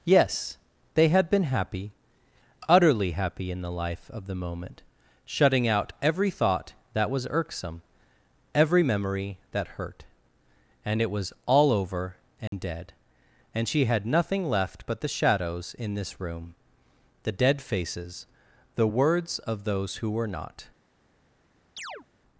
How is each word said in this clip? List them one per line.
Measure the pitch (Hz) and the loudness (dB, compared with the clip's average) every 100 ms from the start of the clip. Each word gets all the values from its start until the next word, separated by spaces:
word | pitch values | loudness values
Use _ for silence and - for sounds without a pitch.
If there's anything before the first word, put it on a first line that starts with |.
Yes, | - 180 113 - - - _ _ _ | 6 6 6 -2 -10 -14 _ _ _
they | - 156 | 2 6
had | 185 175 | 4 4
been | 202 | 2
happy, | 151 123 92 92 101 _ _ _ _ _ _ _ - | 2 0 -2 -6 -8 _ _ _ _ _ _ _ 4
utterly | 180 170 113 95 | 6 6 4 0
happy | 82 92 - 92 | 0 -2 -2 -6
in | 90 | -4
the | 90 | -4
life | 87 85 85 - | -4 -4 -6 -10
of | 110 | -12
the | 95 | -6
moment, | 92 87 87 87 - - _ _ _ | -6 -4 -6 -10 -14 -20 _ _ _
shutting | - - 143 131 120 | -12 2 4 4 2
out | 104 - - | 0 -2 -2
every | 147 160 202 | -2 0 -2
thought | - 110 90 - - _ | 2 2 2 -4 -20 _
that | 107 104 | -2 -2
was | 131 123 | -2 -2
irksome, | 156 160 - 85 85 _ _ _ _ _ _ _ | -4 -4 -8 -10 -10 _ _ _ _ _ _ _
every | 143 151 175 | 2 4 4
memory | 151 104 98 98 98 95 _ | 4 2 0 -2 -4 -10 _
that | 107 92 | -4 -4
hurt. | - 90 - - _ _ _ _ _ _ _ 107 | -8 -10 -10 -20 _ _ _ _ _ _ _ -2
And | 110 | 0
it | 110 | 0
was | 101 95 - - | 0 -4 -8 2
all | 135 147 | 4 6
over | 107 92 92 90 - _ _ | 2 0 -4 -6 -10 _ _
and | 110 98 | -8 -6
dead, | 90 82 87 _ _ _ _ _ _ 117 | -6 -6 -10 _ _ _ _ _ _ -4
and | 113 | 0
she | 151 120 | 0 2
had | 113 104 | 0 2
nothing | 156 170 196 170 | 0 0 -2 0
left | 104 95 - - | 0 0 -6 -8
but | 110 | -6
the | 143 | -4
shadows | - 143 101 87 87 - - | 0 2 2 -2 -4 -8 -8
in | 110 101 | -6 -4
this | 95 - | -6 -8
room, | 90 85 85 - _ _ _ _ _ _ | -8 -8 -12 -18 _ _ _ _ _ _
the | - | -8
dead | 98 127 147 | 2 2 2
faces, | - 98 85 87 87 87 - _ _ _ _ - | -2 -2 -2 -6 -10 -14 -18 _ _ _ _ 0
the | 110 | 0
words | 110 143 175 170 - | 2 2 2 -2 -8
of | - 107 | -6 -4
those | 101 98 98 - | -2 -2 -2 -4
who | 110 | -4
were | 110 113 | -2 -4
not. | 82 80 - - _ _ _ _ _ _ _ _ _ _ - - 554 - _ _ | -6 -10 -14 -20 _ _ _ _ _ _ _ _ _ _ -16 -14 -14 -20 _ _